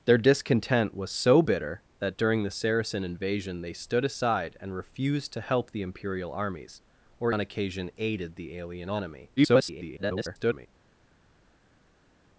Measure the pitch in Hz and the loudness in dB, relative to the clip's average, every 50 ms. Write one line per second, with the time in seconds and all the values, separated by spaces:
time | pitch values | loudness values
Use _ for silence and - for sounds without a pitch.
0 | _ - 120 120 104 135 139 - - - 135 113 - - 135 120 110 98 - 95 | _ 6 6 8 8 6 6 6 4 2 2 2 4 2 2 2 2 0 -2 -6
1 | 95 92 - - - 123 127 165 165 127 98 82 73 76 82 - _ _ _ _ | -8 -6 -6 0 6 6 8 8 6 4 0 0 0 -6 -8 -10 _ _ _ _
2 | 98 98 90 - 113 110 113 110 104 98 - - - 113 110 113 107 - - 101 | -4 -4 -2 0 2 2 2 2 0 -2 -4 -2 0 0 0 0 -2 -2 -4 -4
3 | 95 87 87 85 95 98 104 104 92 95 90 87 85 85 - - - - 120 120 | -4 -4 -4 -4 -2 -2 -2 -2 -4 -6 -8 -6 -8 -8 -10 -12 -6 -2 0 0
4 | 131 131 - - 123 117 110 98 85 80 - - - 98 92 92 92 - _ - | 0 0 -2 0 0 0 2 0 -2 -6 -10 -10 -10 -8 -8 -8 -10 -10 _ -4
5 | 135 139 143 143 - - - 117 107 - 131 123 120 - - 107 95 92 95 - | -2 0 0 -2 -4 -6 -10 -10 -2 0 0 0 0 -2 -6 -6 -6 -6 -8 -8
6 | - 98 95 92 90 82 69 92 104 101 92 76 62 - - - _ _ _ _ | -6 -6 -4 -4 -6 -6 -4 -4 -4 -4 -4 -8 -12 -16 -18 -20 _ _ _ _
7 | _ _ - _ 120 117 110 104 98 - - 113 101 95 90 95 92 87 _ - | _ _ -10 _ 0 0 2 0 -2 -4 -2 -4 -4 -2 -2 -4 -6 -6 _ -4
8 | 110 110 110 95 90 82 82 98 87 67 78 87 87 87 87 90 87 92 104 107 | -2 -2 -2 -2 -4 -8 -8 -12 -12 -10 -10 -10 -10 -10 -10 -10 -6 -4 -4 -4
9 | 95 85 76 65 - - _ 131 147 - 120 127 - - 73 71 - 80 65 - | -4 -6 -10 -14 -18 -4 _ 4 6 8 6 6 4 2 -10 -10 -10 -10 -8 -6
10 | 101 - 92 92 - 82 - - - 117 117 67 62 _ _ _ _ _ _ _ | -4 -2 -2 -2 -4 -6 -8 -2 0 0 0 -2 -8 _ _ _ _ _ _ _
11 | _ _ _ _ _ _ _ _ _ _ _ _ _ _ _ _ _ _ _ _ | _ _ _ _ _ _ _ _ _ _ _ _ _ _ _ _ _ _ _ _
12 | _ _ _ _ _ _ _ | _ _ _ _ _ _ _